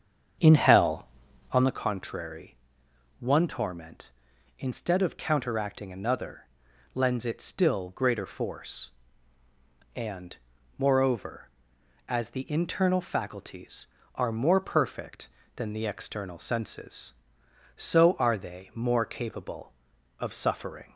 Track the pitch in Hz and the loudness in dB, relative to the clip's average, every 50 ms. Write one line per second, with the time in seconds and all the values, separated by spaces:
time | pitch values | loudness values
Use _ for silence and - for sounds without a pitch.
0 | _ _ _ _ _ _ _ - - 156 156 143 - - 117 104 87 80 78 - | _ _ _ _ _ _ _ 6 8 10 10 10 10 8 8 8 8 4 -2 -4
1 | - - - - - - - - - - - 127 127 131 - - - 110 101 95 | -8 -18 -20 -20 -20 -20 -20 -20 -12 0 2 4 4 4 0 0 -2 -2 -2 -2
2 | - - - 90 82 82 80 80 - - _ _ _ _ _ _ _ _ _ _ | -6 -8 -8 -8 -8 -8 -10 -12 -14 -16 _ _ _ _ _ _ _ _ _ _
3 | _ _ _ _ 123 123 139 156 175 - - - 110 92 87 85 80 82 - _ | _ _ _ _ 0 2 2 2 2 0 0 -2 -4 -4 -4 -8 -12 -14 -16 _
4 | - - _ _ _ _ _ _ _ _ _ _ 135 131 120 - - - 175 190 | -20 -20 _ _ _ _ _ _ _ _ _ _ -6 -6 -6 -4 0 0 2 2
5 | 190 165 - - - - 156 143 127 123 113 110 104 101 - - 107 95 92 95 | 2 -2 -2 -6 -2 -2 0 0 0 -2 -2 -2 -4 -4 -6 -10 -10 -10 -8 -4
6 | 101 117 127 - 90 - - - - _ _ _ _ _ _ _ - _ _ 127 | -2 -2 0 -2 -2 -10 -10 -16 -20 _ _ _ _ _ _ _ -20 _ _ 0
7 | 131 127 127 120 - 120 110 - - - - - 185 156 117 98 90 90 - - | 0 0 0 0 -2 -4 -6 -4 -8 -10 -2 2 2 2 2 0 -6 -8 -4 0
8 | 131 127 120 110 95 - - - 120 101 82 80 - - - - - - _ _ | 2 2 2 0 -4 -8 -4 -4 -4 -4 -4 -10 -12 -12 -12 -12 -14 -14 _ _
9 | - - _ _ _ _ _ _ _ _ _ _ _ _ _ _ - _ _ 131 | -20 -20 _ _ _ _ _ _ _ _ _ _ _ _ _ _ -20 _ _ -8
10 | 117 110 98 90 90 90 - - _ _ _ _ _ _ _ - 131 139 135 131 | -6 -6 -6 -8 -12 -14 -16 -18 _ _ _ _ _ _ _ 0 2 4 4 4
11 | 131 135 123 104 - - - - - _ _ _ _ _ _ _ _ _ _ _ | 4 2 0 -2 -4 -12 -14 -14 -20 _ _ _ _ _ _ _ _ _ _ _
12 | _ - 127 120 117 - - 131 131 - 147 156 175 170 - - 190 185 185 185 | _ -4 -4 -4 -4 -4 -6 -8 -6 -2 -2 -2 0 -2 0 0 2 2 2 0
13 | 180 - - 131 104 104 - 101 - - - 90 90 - - - - _ _ _ | -2 -2 -4 -4 -4 -4 -10 -12 -12 -12 -14 -14 -12 -10 -12 -12 -12 _ _ _
14 | _ _ _ - 127 117 113 113 123 156 190 190 185 - - 156 135 - - - | _ _ _ -2 -2 0 0 0 4 4 4 4 2 2 2 2 2 2 -4 -10
15 | 87 - - - - - _ _ _ _ _ - 117 107 104 110 110 104 98 - | -12 -12 -12 -16 -16 -16 _ _ _ _ _ -6 -6 -4 -2 -2 -2 -2 -4 -4
16 | - - - 107 98 92 87 82 - - 123 113 110 - - - - - - - | -8 -6 -4 -4 -4 -6 -8 -10 -4 -2 -2 -2 -2 -4 -8 -10 -10 -10 -8 -8
17 | - - _ _ _ _ _ _ _ _ _ _ - - _ - - - - 165 | -8 -10 _ _ _ _ _ _ _ _ _ _ -20 -20 _ -6 -4 2 6 6
18 | 170 175 - - 127 120 113 101 92 90 87 92 98 - - 117 117 123 123 120 | 6 6 6 4 2 2 2 0 -4 -10 -12 -14 -16 -12 -8 -4 0 2 2 2
19 | 110 - - - 120 110 - 104 87 - 85 78 - - _ _ _ _ _ _ | 0 -2 -4 -6 -6 -6 -6 -8 -10 -8 -10 -10 -12 -16 _ _ _ _ _ _
20 | _ _ _ _ 127 107 - - - 120 - - - 95 78 78 - - - | _ _ _ _ -6 -6 -6 0 0 0 0 0 -8 -10 -10 -10 -16 -18 -20